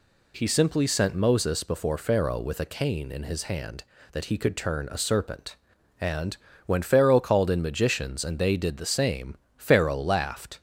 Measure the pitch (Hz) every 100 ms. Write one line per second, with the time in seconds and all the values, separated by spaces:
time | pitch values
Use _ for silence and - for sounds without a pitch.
0 | _ _ _ - 113 - 160 156 139 -
1 | 98 90 107 123 - 78 - 85 80 76
2 | - 117 73 60 62 76 - - 143 85
3 | 67 67 71 80 - 87 57 62 _ _
4 | - 78 - 104 - - 92 76 69 -
5 | - 110 - - - - _ _ _ _
6 | 90 78 90 - _ - - 90 - 131
7 | 135 127 - 104 95 87 80 73 120 -
8 | 67 65 82 80 92 98 87 69 82 -
9 | 135 67 64 - _ _ - 104 78 69
10 | 73 95 71 - - -